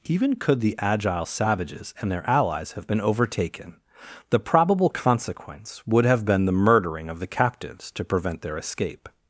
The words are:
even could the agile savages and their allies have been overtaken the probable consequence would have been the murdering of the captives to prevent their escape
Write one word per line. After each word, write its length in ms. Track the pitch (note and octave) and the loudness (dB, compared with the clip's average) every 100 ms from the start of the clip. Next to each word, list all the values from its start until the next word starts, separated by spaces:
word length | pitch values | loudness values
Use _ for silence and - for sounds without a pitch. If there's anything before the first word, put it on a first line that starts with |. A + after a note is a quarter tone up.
even 300 | - F3 C4+ | -2 0 0
could 260 | B3+ - C3 | 0 0 2
the 140 | A2 - | 2 0
agile 460 | G2+ G#2+ G#2 F2 | -2 0 0 -2
savages 680 | E2 - A2 G2 D#2+ D2 - - | -6 -2 0 0 -4 -10 -16 -6
and 100 | G2+ | -4
their 180 | F2+ - | -4 0
allies 440 | C#3 G2+ D#2 E2 | 0 0 -4 -8
have 160 | - - | -12 -4
been 140 | G#2+ | -2
overtaken 760 | G#2 G#2+ A#2 - E2 - - - _ - - - _ | 0 0 0 0 -4 -6 -18 -20 _ -20 -20 -20 _
the 100 | A#2 | -2
probable 500 | - D#3+ E3+ F#3+ F3+ | 4 2 4 2 2
consequence 920 | - B2+ A#2+ - - - D2+ G#2+ - - | 2 2 2 -2 -10 -14 -16 -18 -14 2
would 160 | A2+ | 4
have 220 | A#2+ B2 G#2+ | 6 2 4
been 200 | G2 F#2+ | 2 4
the 60 | |
murdering 580 | F#2 G2+ A2+ F2 D#2+ D#2+ | 4 6 6 4 -6 -8
of 100 | E2 | -8
the 80 | F2+ | -8
captives 640 | - B2 - D2 - - | 0 0 0 -14 -12 -14
to 120 | - | -8
prevent 380 | - F#2 F2 D#2+ | -2 -2 -2 -4
their 160 | E2+ D#2 | -8 -8
escape 500 | - - F2+ D2 - _ | -10 -6 -6 -6 -20 _